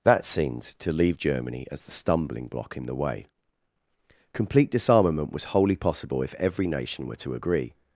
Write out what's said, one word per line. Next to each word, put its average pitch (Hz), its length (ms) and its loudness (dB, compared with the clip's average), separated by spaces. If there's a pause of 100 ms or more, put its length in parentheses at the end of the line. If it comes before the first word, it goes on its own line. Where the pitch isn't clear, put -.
That 117 220 6
seemed 64 380 0
to - 280 -6
leave 82 260 2
Germany 62 540 -4
as 69 120 -12
the - 80 -12
stumbling 69 560 -2
block 57 280 -10
in 64 120 -8
the 64 80 -6
way. 65 320 -4 (1040)
Complete 135 380 2
disarmament 92 600 4
was - 220 -8
wholly 98 220 4
possible 69 480 -2
if 67 120 -8
every 92 320 -2
nation 67 400 -6
were 57 100 -10
to 65 180 -6
agree. 65 400 -2 (200)